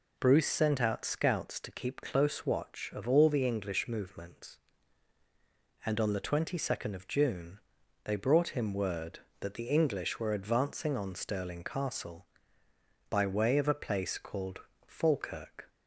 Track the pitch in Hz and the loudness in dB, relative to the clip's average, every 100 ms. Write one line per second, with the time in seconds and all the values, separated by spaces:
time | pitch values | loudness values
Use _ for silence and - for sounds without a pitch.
0 | _ _ 127 147 - - 151 135 117 - | _ _ 6 6 4 2 2 4 0 0
1 | - - 139 104 87 - - - 123 - | -6 0 2 2 -2 -10 -12 -6 -6 -6
2 | - 135 147 - - 90 - - - 117 | -2 2 2 0 -2 -2 -2 -12 -10 -6
3 | 107 139 156 147 127 113 98 98 - 113 | 4 6 6 4 0 0 -2 -4 -2 -4
4 | 92 - 85 - - - _ _ _ _ | -4 -8 -14 -16 -20 -20 _ _ _ _
5 | _ _ _ _ _ _ _ _ - 107 | _ _ _ _ _ _ _ _ -2 2
6 | 107 101 - 147 160 175 - 117 113 92 | 2 0 0 0 0 -4 -2 -2 -2 -6
7 | - 139 147 90 85 98 _ _ _ _ | -4 0 2 0 -8 -14 _ _ _ _
8 | - 104 127 160 175 127 107 98 95 85 | -4 -2 4 4 4 -2 0 2 0 0
9 | 82 - _ _ 101 - 117 151 151 101 | -6 -10 _ _ -6 -6 0 2 2 0
10 | 87 - 110 104 98 117 139 - 151 131 | -4 -4 -2 -2 2 2 2 -2 -4 -2
11 | 98 90 - 98 90 87 85 139 135 - | -4 -6 -4 -4 -4 -6 -6 -4 -4 -4
12 | 87 85 - _ _ _ _ _ _ _ | -10 -12 -18 _ _ _ _ _ _ _
13 | _ 101 98 98 110 143 139 143 - 101 | _ 0 2 2 4 4 2 -2 -2 -2
14 | 92 - - 98 95 92 - _ _ - | -2 -6 -6 -4 -4 -8 -16 _ _ 0
15 | 160 143 - 78 78 - - _ | 2 2 -2 -8 -10 -18 -20 _